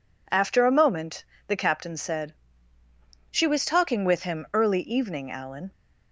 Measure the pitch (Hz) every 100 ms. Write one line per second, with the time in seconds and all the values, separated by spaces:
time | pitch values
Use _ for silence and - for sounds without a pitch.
0 | _ _ _ 190 196 247 247 269 302 170
1 | 160 - - _ - 202 180 156 170 160
2 | - 160 151 _ _ _ _ _ _ _
3 | _ _ _ - 320 285 - 339 349 220
4 | 185 175 175 160 - 214 220 185 - 247
5 | 226 151 135 127 131 139 185 _ _ _
6 | _